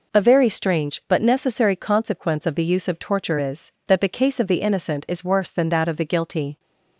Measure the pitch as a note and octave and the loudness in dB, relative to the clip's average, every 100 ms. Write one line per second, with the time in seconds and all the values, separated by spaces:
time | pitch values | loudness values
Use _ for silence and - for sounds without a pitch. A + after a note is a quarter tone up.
0 | _ G#3+ G3 C4+ B3 - G3 E3+ D3 - | _ 2 6 6 4 0 0 0 -2 -6
1 | _ F3+ A#3 C4 C4+ - G#3+ F#3+ - G#3 | _ 2 2 2 -2 0 0 0 0 0
2 | - E3+ - D#3 D#3+ D3 E3 F3+ - E3+ | 0 -4 -2 -2 -2 -2 0 0 -2 -6
3 | - G3 - D3+ C#3 C#3 - _ - F#3+ | -4 -4 -2 -2 -2 -6 -14 _ 0 2
4 | F#3+ - C4+ - F#3 F#3 G#3+ F#3+ - D3 | 2 0 0 0 0 0 0 -2 -2 -6
5 | - F3 F3+ F#3+ F#3 - E3 D#3+ E3 D#3 | -4 -8 -2 -2 0 -4 0 0 0 -2
6 | D#3 E3+ E3 E3 C#3+ D3 _ _ _ | -2 -2 -2 -4 -4 -8 _ _ _